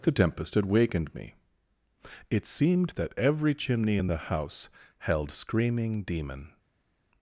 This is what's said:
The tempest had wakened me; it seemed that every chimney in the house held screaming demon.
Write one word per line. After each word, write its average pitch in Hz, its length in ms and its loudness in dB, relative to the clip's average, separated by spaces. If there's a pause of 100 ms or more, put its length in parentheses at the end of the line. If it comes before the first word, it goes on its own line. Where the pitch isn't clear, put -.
The 165 80 4
tempest - 440 0
had 104 100 4
wakened 95 480 2
me; 53 220 -12 (920)
it 107 160 0
seemed 180 460 2
that - 260 -4
every 151 360 2
chimney 113 440 0
in 95 140 2
the 87 100 0
house 78 520 -6 (300)
held 73 320 0
screaming 113 720 -2
demon. 73 500 -6 (680)